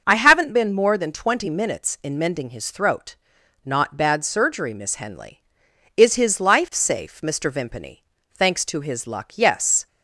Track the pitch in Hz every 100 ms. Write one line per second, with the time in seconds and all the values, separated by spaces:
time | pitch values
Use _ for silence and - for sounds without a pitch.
0 | - 220 277 320 302 240 214 196 202 208
1 | 160 - - 240 180 156 220 127 - -
2 | 143 143 165 165 127 120 - - 196 139
3 | - - _ _ _ _ 135 139 - 143
4 | 151 151 151 208 285 294 139 104 101 -
5 | 107 80 53 - _ _ _ _ _ -
6 | 226 247 233 - 190 240 349 - - 113
7 | 76 - 156 - 156 139 120 113 69 -
8 | _ _ _ _ 185 180 - 156 143 120
9 | 117 104 - - 220 - - - - _